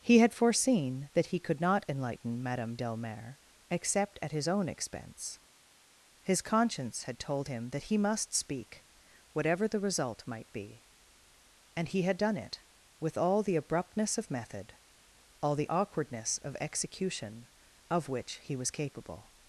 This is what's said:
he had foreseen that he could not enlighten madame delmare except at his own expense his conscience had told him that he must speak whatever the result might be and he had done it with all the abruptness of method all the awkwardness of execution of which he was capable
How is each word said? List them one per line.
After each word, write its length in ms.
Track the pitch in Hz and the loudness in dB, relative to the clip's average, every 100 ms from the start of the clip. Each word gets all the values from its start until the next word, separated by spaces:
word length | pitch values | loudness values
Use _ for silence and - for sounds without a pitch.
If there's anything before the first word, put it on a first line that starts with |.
he 140 | - 233 | 10 10
had 160 | 233 | 10
foreseen 760 | - 233 214 - 226 135 131 143 | 6 4 4 4 4 2 -2 0
that 140 | 175 165 | 0 2
he 120 | 175 | -2
could 220 | - 147 | -2 0
not 240 | 175 202 - | 2 2 0
enlighten 540 | 139 127 107 117 117 | -4 -4 -4 -4 -4
madame 340 | 127 123 113 | -2 -2 -4
delmare 600 | 120 120 113 113 110 113 135 - - - | -4 -4 -4 -6 -8 -12 -16 -20 -20 -4
except 480 | 175 - 202 202 - | -2 0 0 0 -4
at 100 | 156 | -6
his 160 | 156 151 | -2 0
own 200 | 202 165 | 0 0
expense 720 | - - - - - - - - - - - - - - - | -4 -8 -8 -12 -12 -12 -12 -20 -20 -20 -20 -20 -20 -20 -10
his 180 | - 185 | 0 0
conscience 640 | - 220 233 - 123 - | 2 2 2 0 -6 -6
had 160 | - 120 | -8 -8
told 300 | - 139 143 | -2 -2 -2
him 220 | 120 120 | -6 -6
that 120 | 143 | -6
he 140 | - 214 | 0 2
must 360 | 202 220 - | 2 0 0
speak 520 | - - 135 107 - - - - - - | -2 -2 -6 -8 -18 -20 -20 -20 -20 -6
whatever 340 | 156 151 175 214 | 0 2 2 2
the 120 | 214 | 0
result 440 | 202 180 131 104 | 0 0 -2 -4
might 260 | - 113 - | -8 -10 -8
be 300 | 113 104 113 - - - - - - - - - | -10 -10 -14 -20 -20 -20 -20 -20 -20 -20 -20 -10
and 140 | - 170 | -6 -2
he 140 | 190 | 0
had 140 | 180 185 | 2 2
done 200 | 214 214 | 2 0
it 240 | 202 - - - - - | -4 -12 -16 -20 -20 -6
with 160 | 160 - | -4 2
all 260 | 175 208 | 4 4
the 140 | 208 165 | 4 0
abruptness 600 | - 165 - - 214 - | 2 -2 0 -2 0 -2
of 140 | - | -2
method 420 | 127 113 101 - - - - - - - - | -6 -6 -10 -12 -18 -20 -20 -20 -20 -20 -2
all 120 | 147 | 0
the 140 | 147 147 | 2 2
awkwardness 720 | 170 202 - 147 117 110 - | 0 0 -2 -4 -4 -4 -4
of 140 | 143 - | -4 -6
execution 880 | 151 - - - 190 - 104 113 123 - - - - | -4 -4 -6 -4 -4 -4 -8 -12 -18 -20 -20 -20 -2
of 200 | 170 147 | 0 0
which 320 | 127 - - | -4 -4 -12
he 120 | - | -6
was 160 | 135 127 | -4 -2
capable 600 | - 143 - - 80 - - | -2 -6 -6 -12 -14 -14 -20